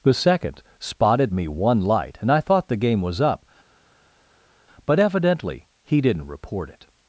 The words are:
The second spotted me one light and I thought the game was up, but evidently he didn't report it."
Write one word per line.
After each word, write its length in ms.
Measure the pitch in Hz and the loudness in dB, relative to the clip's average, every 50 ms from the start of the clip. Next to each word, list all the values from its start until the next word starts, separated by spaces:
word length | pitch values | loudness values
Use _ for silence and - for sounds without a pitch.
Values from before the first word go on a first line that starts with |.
| _ | _
The 100 | 139 127 | 2 2
second 500 | - - 175 180 175 - 82 71 - _ _ _ _ | 4 2 2 2 2 -2 -8 -10 -10 _ _ _ _
spotted 540 | - - - _ 113 107 113 131 139 110 | -16 -16 -2 _ 2 2 4 2 2 0
me 160 | 92 92 87 | 0 -4 -4
one 340 | 78 76 80 95 117 123 107 | -4 -4 -2 0 2 2 2
light 360 | 90 98 110 101 69 67 - - | 2 0 0 -2 -2 -6 -12 -6
and 100 | - 117 | -2 0
I 100 | 143 156 | 0 0
thought 280 | - - 196 185 - - | 2 0 0 0 0 -4
the 80 | 120 | -4
game 240 | 101 120 120 117 101 | -2 0 0 0 0
was 180 | 90 90 87 90 | -2 -4 -2 0
up, 260 | 139 147 101 - _ _ _ _ _ _ _ _ _ _ _ _ _ _ _ _ _ _ _ _ _ _ _ _ _ _ _ - _ | 0 -2 -2 -4 _ _ _ _ _ _ _ _ _ _ _ _ _ _ _ _ _ _ _ _ _ _ _ _ _ _ _ -10 _
but 140 | - 147 175 | 0 2 2
evidently 680 | 202 208 180 190 170 175 180 156 - 87 65 69 _ _ _ _ _ | 2 2 0 0 2 2 0 0 -4 -8 -10 -10 _ _ _ _ _
he 180 | - 151 147 | 0 0 2
didn't 260 | 131 131 104 80 71 | 2 2 0 0 -6
report 420 | 71 71 - - - 110 95 80 69 | -10 -14 -14 -12 -10 -8 -8 -8 -10
it." 180 | - _ - _ _ _ _ | -12 _ -20 _ _ _ _